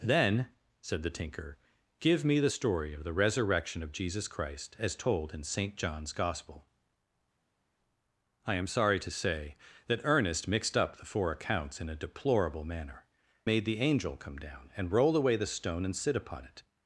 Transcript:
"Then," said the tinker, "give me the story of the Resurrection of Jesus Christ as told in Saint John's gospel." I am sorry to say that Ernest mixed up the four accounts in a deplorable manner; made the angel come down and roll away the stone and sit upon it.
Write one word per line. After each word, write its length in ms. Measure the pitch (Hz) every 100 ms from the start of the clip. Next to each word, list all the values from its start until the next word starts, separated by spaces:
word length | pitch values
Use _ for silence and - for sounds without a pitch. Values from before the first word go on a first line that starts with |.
"Then," 460 | 107 160 110 110 127 _ _ _
said 220 | - 87
the 80 | 82
tinker, 480 | - 80 - 76 71 _ _ _ _
"give 260 | 156 170
me 140 | 147 147
the 100 | 143
story 460 | - 127 87 76
of 100 | 73
the 100 | 82
Resurrection 720 | 82 107 117 101 87 - 85
of 80 | 80
Jesus 380 | 76 92 98 -
Christ 480 | - 73 - - -
as 160 | 110
told 400 | - 131 90 78
in 80 | 78
Saint 320 | 73 - 98
John's 380 | - 90 78 78
gospel." 520 | - 87 85 - 73 _ _ _ _ _ _ _ _ _ _ _ _ _ _ _ _ _ _ -
I 80 |
am 120 | 92 95
sorry 320 | - 104 98
to 100 | -
say 460 | - 95 80 73 - - - -
that 120 | 117
Ernest 440 | 151 151 95 82 -
mixed 260 | 107 -
up 220 | 123 80 -
the 80 |
four 260 | - 110 87
accounts 520 | 78 - 101 73 -
in 80 | 82
a 120 | 78
deplorable 600 | 82 - 139 113 82 78
manner; 400 | 78 82 73 65 _ _ _ _
made 200 | - 110
the 140 | 110 110
angel 380 | 139 143 80 69
come 220 | - 71
down 320 | 73 - - -
and 140 | 90
roll 260 | 107 147 156
away 200 | 135 113
the 100 | 101
stone 380 | - 98 85
and 100 | 95
sit 220 | 92 147 120
upon 300 | - 71 71
it. 180 | - _ _